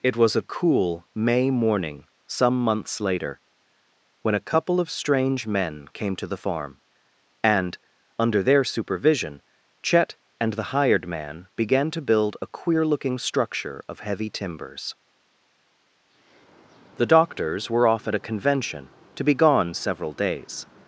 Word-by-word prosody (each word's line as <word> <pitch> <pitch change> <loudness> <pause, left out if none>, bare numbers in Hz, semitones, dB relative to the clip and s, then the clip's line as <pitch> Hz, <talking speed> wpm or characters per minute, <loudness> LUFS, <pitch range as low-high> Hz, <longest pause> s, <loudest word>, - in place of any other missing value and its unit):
It 125 -2 +2
was 115 -2 +5
a - - +3
cool, 90 - 0
May 120 +4 +2
morning, 105 - 0 0.2
some 125 0 +2
months 110 -3 -1
later, 90 -9 -2 0.8
when 110 - +1
a 105 - -2
couple 165 +3 +2
of 175 -2 -1
strange 135 -5 0
men 85 -9 -3
came 100 -3 -3
to - - -6
the - - -7
farm, - - -5 0.6
and, 95 -5 +3 0.4
under 115 -3 +2
their 135 +6 +5
supervision, 120 - 0 0.4
Chet - - +3 0.2
and 115 -1 0
the 110 -1 -5
hired 140 0 +3
man 80 +1 -8
began 130 +7 +2
to 165 0 -5
build 110 -6 +2
a - - -6
queer 160 -2 0
looking 140 -4 -1
structure - - -2
of - - -10
heavy 110 +1 -4
timbers. 90 -7 -7 2.0
(The 120 - 0
doctors 160 - +3
were 120 +1 +4
off 115 -1 +3
at - - 0
a - - -3
convention, 110 - -1 0.3
to - - -4
be 145 -1 +5
gone 135 - +5
several 75 - -4
days.) - - -4
115 Hz, 145 wpm, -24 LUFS, 95-135 Hz, 2.0 s, was